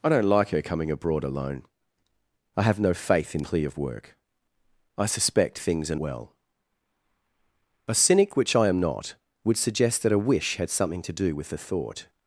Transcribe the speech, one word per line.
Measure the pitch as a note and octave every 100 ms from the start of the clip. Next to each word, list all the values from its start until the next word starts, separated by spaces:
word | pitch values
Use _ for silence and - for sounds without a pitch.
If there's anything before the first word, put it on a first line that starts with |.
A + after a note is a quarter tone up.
"I | D#3
don't | D3 G2+
like | G#2 G2+
her | D#2
coming | - E2 D#2
abroad | C#2+ E2 D#2
alone; | C#2 C#2 C#2 C2+ - _ _ _ _ _ _ _ _ -
I |
have | G#2+ G#2
no | G2
faith | E2+ - F2 D2+
in | D#2+
plea | C#2+ E2+
of | D2 D2
work. | C#2 A1 - _ _ _ _ _ _ _ _ -
I |
suspect | G2+ - - - F2 -
things | - E2 D#2
are | D2+
well." | D2 A#1+ A#1 _ _ _ _ _ _ _ _ _ _ _ _ _ _ _ -
"A |
cynic | C3+ - G3 G3 -
which | A#2+ A#2+
I | G#2
am | F2+
not | F2 A1 - - _ _
would | G#2+ A2
suggest | - G#2+ A#2+ A#2+
that | A2+
a | G#2
wish | A2+ A#2 - -
had | E2+
something | - F2+ F2
to | -
do | E2 F#2+
with | D2 E2
the | -
thought." | - F#2 A#1 - - _